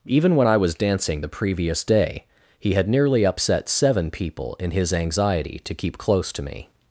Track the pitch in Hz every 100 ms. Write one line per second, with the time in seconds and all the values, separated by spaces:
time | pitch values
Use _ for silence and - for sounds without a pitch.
0 | - 135 180 160 117 110 90 80 101 98
1 | - 78 76 - 101 90 82 78 - 110
2 | 92 - _ _ _ _ 104 95 92 127
3 | 143 127 95 - - 85 - - 139 110
4 | 82 - 85 - - - 87 95 87 87
5 | 82 87 101 87 78 - - - 87 -
6 | - 98 - - 71 - - _ _